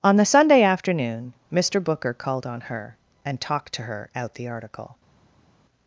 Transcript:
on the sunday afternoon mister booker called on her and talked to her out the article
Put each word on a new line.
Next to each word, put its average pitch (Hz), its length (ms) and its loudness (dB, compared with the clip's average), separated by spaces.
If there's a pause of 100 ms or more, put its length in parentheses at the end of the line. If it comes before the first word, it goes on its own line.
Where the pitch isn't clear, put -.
on 202 140 6
the 208 80 6
sunday 277 380 6
afternoon 127 680 -2 (180)
mister 175 280 0
booker 160 320 -2
called 131 360 -6
on 120 140 -10
her 113 360 -12 (260)
and 135 160 -6
talked - 340 -6
to 123 100 -10
her 113 320 -10
out 123 200 -8
the 120 120 -10
article 113 480 -12 (920)